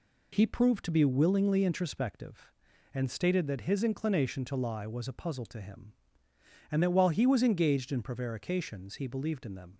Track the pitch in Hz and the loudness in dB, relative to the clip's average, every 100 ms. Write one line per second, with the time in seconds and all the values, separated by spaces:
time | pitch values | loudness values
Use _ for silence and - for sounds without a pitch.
0 | _ _ _ - 220 - 247 226 - 160 | _ _ _ 2 2 4 2 2 0 4
1 | 143 127 165 196 202 196 190 - 170 - | 4 4 4 4 2 2 2 0 -4 -4
2 | 117 - 101 - - _ _ _ _ 135 | -6 -4 -14 -14 -20 _ _ _ _ -4
3 | 131 - 180 180 143 135 107 196 226 208 | -4 0 2 2 0 -4 -2 0 0 0
4 | 214 185 131 - 127 131 120 110 107 120 | 0 2 0 -2 -4 -2 -2 -4 -6 -6
5 | 120 - 175 131 117 110 95 95 101 _ | -8 -6 -8 -6 -8 -10 -12 -12 -18 _
6 | _ _ _ _ _ - _ 156 180 180 | _ _ _ _ _ -20 _ 0 2 4
7 | 185 156 254 262 247 175 160 139 127 131 | 4 4 4 4 4 4 2 2 0 -4
8 | 113 120 123 113 - 180 - 95 95 - | -4 -6 -4 -6 -4 -4 -4 -10 -12 -8
9 | 131 135 151 147 110 92 90 | -6 -4 -4 -4 -8 -10 -12